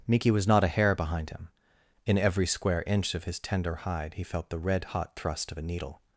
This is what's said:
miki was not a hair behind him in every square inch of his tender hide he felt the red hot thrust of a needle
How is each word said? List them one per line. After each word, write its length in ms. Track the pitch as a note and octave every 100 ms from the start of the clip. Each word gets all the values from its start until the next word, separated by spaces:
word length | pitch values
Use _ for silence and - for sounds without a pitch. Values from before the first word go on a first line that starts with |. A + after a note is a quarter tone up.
| -
miki 240 | A#2 A#2+
was 160 | G#2+ F#2+
not 160 | G#2+
a 40 | F#2
hair 280 | - G#2
behind 340 | F#2+ D#2+ E2+ D#2
him 200 | - - _ _ _ _ _
in 120 | - G2
every 300 | G2+ F#2 F2+
square 360 | - G2+ E2+ -
inch 280 | G2+ F#2
of 100 | E2+
his 140 | F2 -
tender 380 | - F#2+ F2 D#2+
hide 380 | F#2+ E2 D#2
he 80 | -
felt 260 | F2 E2+ -
the 100 | E2
red 260 | F2+ F#2+
hot 300 | F2 F2+ E2
thrust 360 | - E2 D2 -
of 80 | -
a 40 |
needle 400 | D#2+ F2 C#2+ - _